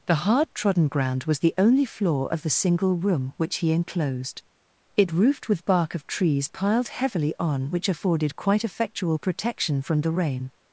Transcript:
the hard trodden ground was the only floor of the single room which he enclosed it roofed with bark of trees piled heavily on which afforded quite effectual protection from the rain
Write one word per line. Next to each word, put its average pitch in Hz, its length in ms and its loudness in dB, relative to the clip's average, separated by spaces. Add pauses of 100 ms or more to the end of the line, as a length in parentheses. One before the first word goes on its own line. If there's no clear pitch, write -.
the 170 80 4
hard 214 380 2
trodden 180 340 2
ground 131 380 -2
was 156 140 0
the 165 180 2
only 247 280 4
floor 156 480 -2
of 156 80 -4
the 160 80 -4
single 180 460 2
room 165 420 -2
which - 200 -2
he 160 140 0
enclosed 147 720 -2 (560)
it 190 140 2
roofed 214 360 2
with 202 200 -2
bark 175 280 2
of - 140 -8
trees 143 400 0
piled 220 400 -2
heavily 160 520 -2
on 139 300 -2
which 175 200 -2
afforded 160 460 0
quite 202 280 0
effectual 185 560 -2
protection 170 600 -2
from 151 200 0
the 160 100 0
rain 135 400 -2 (220)